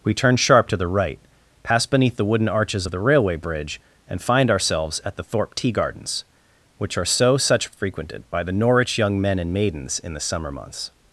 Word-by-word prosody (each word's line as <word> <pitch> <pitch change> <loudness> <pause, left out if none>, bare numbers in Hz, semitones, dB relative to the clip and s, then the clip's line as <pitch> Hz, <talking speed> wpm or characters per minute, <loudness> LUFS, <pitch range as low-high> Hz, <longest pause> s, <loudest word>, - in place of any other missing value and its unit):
We 105 - +1
turn 125 +2 +4
sharp 120 - +6
to - - -1
the 90 - -3
right, 95 -1 -2 0.4
pass 115 +1 +2
beneath 130 -2 +2
the 105 - -2
wooden 110 +1 +1
arches 105 -3 -1
of 95 - -5
the 90 - -6
railway 120 - +3
bridge, 80 -2 -7 0.3
and 90 - -8
find 120 +5 +3
ourselves 80 -5 0
at - - -8
the - - -8
Thorpe - - -4
Tea - - -1
Gardens, - - -3 0.5
which - - -5
are 90 - -1
so 125 +10 +4
such - - +2
frequented - - -9
by 85 - -3
the 90 +2 -6
Norwich 120 +5 +2
young 100 -3 +1
men 100 -1 0
and 85 0 -5
maidens 90 -10 -2
in 85 - -11
the 75 - -10
summer 80 -2 -4
months. 70 -3 -10
100 Hz, 210 wpm, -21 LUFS, 85-115 Hz, 0.5 s, sharp